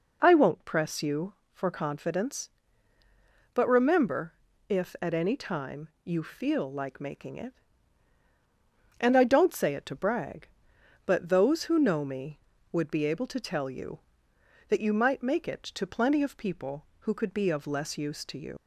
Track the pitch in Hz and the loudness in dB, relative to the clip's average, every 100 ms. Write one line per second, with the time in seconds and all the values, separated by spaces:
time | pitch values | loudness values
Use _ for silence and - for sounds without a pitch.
0 | _ _ 330 339 208 - - 165 156 - | _ _ 8 8 6 2 -4 -2 -2 -4
1 | 151 147 185 _ _ - 185 - 151 151 | -4 -4 -6 _ _ -4 -4 -2 -6 -4
2 | 170 175 247 - - _ _ _ _ _ | -4 -2 -4 -6 -12 _ _ _ _ _
3 | _ _ _ _ _ - 240 247 254 359 | _ _ _ _ _ -2 4 4 6 4
4 | 208 131 165 _ _ _ _ 190 175 - | 2 -2 -6 _ _ _ _ -2 -2 -6
5 | 175 165 180 277 - 165 135 139 156 _ | -2 0 0 -2 -4 -6 -6 -10 -14 _
6 | - 170 156 - 262 302 135 139 135 - | -6 -6 -6 -6 -4 -2 -4 -6 -8 -8
7 | 143 147 135 139 254 _ _ _ _ _ | -10 -10 -12 -12 -12 _ _ _ _ _
8 | _ _ _ _ _ _ _ _ _ _ | _ _ _ _ _ _ _ _ _ _
9 | 240 262 247 269 359 - 160 139 - 135 | 4 6 6 6 4 2 -2 -2 -8 -4
10 | 190 233 147 - - _ _ _ _ _ | -2 -2 -6 -12 -18 _ _ _ _ _
11 | - 185 165 185 220 320 - 330 262 156 | 0 0 4 4 4 2 2 2 4 2
12 | 143 131 139 147 _ _ _ 175 151 160 | -4 -8 -10 -14 _ _ _ -2 -2 -2
13 | 147 165 254 254 - 160 135 131 - - | 0 -2 -4 -6 -4 -4 -4 -8 -10 -12
14 | _ _ _ _ _ _ _ 208 214 214 | _ _ _ _ _ _ _ 0 2 2
15 | 247 277 247 320 - - - - 190 - | 0 0 -2 -2 -4 -10 -12 -8 -8 0
16 | 247 294 285 - 202 170 135 147 _ _ | 2 2 -2 -4 -8 -6 -10 -10 _ _
17 | - 208 208 208 190 151 147 143 156 - | -6 -4 -4 0 0 -2 -2 -4 -4 -6
18 | 147 151 - 135 - - | -6 -8 -12 -12 -12 -12